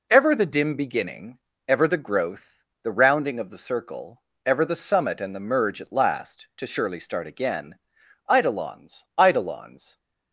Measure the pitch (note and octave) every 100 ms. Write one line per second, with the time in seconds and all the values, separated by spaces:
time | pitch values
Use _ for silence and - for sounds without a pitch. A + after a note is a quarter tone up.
0 | _ B3 D4+ B3+ F3 D3 D3+ C3+ C#3 A#2
1 | F#2 - A2 C3 _ _ - C3 D#3 E3+
2 | B2+ G2+ E2+ G2 _ _ _ _ A2+ G2+
3 | C3 D3+ C#3+ A#2+ F#2+ - - A#2+ - B1+
4 | D2 - _ _ - C3 D#3 E3+ - G3
5 | B2+ E2+ G2 G2 G2+ B2+ G#2+ - - B2+
6 | A2+ C#2+ - - - - B2 - G#2 F2
7 | - F2+ D#2+ D2 B2+ F2+ D2 - _ _
8 | _ _ - B3+ D3 G2+ D2+ - - -
9 | _ - F#3 C3+ F2+ C#2+ - - - _
10 | _ _ _